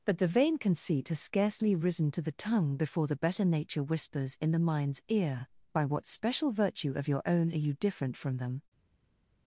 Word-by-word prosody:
But 205 -5 +1
the 185 - +3
vain 275 - +4
conceit 170 - +1
has 160 -3 0
scarcely 205 +2 +2
risen 165 -3 +1
to 175 - -3
the 160 0 -4
tongue 170 -4 0
before 155 0 -1
the 150 - -1
better 180 - 0
nature 155 -3 0
whispers 140 -3 -2
in 155 +1 +1
the 165 - +2
mind's 145 -5 0
ear," 145 - -1 0.2
By 155 -3 +1
what 145 +1 -2
special 255 +7 +1
virtue 200 - 0
of 140 +2 -5
your 140 -1 0
own 170 -1 +2
are 155 -2 -1
you 145 -1 0
different 140 -7 -2
from 130 -3 -4
them 125 +2 -6
160 Hz, 195 wpm, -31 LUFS, 145-190 Hz, 0.2 s, vain